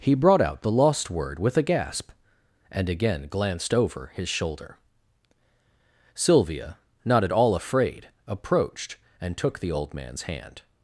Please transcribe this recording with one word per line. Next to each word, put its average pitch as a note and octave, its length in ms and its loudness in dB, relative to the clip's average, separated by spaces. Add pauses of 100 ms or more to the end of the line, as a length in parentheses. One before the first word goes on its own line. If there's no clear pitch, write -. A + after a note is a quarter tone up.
He C#3 140 4
brought E3+ 260 6
out C#2+ 220 -2
the G#2+ 80 0
lost C#3 400 2
word C#2+ 260 -4
with G2+ 200 0
a D#3+ 40 4
gasp, - 480 -4 (640)
and F#2 180 -2
again E2+ 400 -2
glanced G2 420 -2
over A2 440 0
his F2+ 120 -6
shoulder. - 520 -6 (1400)
Sylvia, D#2 640 2 (260)
not A#2 180 4
at F2+ 80 0
all A2 240 4
afraid, F2+ 540 -2 (180)
approached - 720 -4 (240)
and F2+ 160 -6
took - 240 -4
the F2+ 100 -4
old D2 240 -4
man's B1+ 280 -10
hand. C2 400 -12 (220)